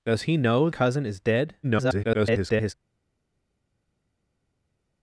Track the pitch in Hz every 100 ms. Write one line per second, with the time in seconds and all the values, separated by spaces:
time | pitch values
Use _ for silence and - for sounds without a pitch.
0 | - 113 - 160 120 120 165 - 123 135
1 | 123 98 - 113 160 - 139 107 123 98
2 | 110 110 107 113 92 110 107 - _ _
3 | _ _ _ _ _ _ _ _ _ _
4 | _ _ _ _ _ _ _ _ _ _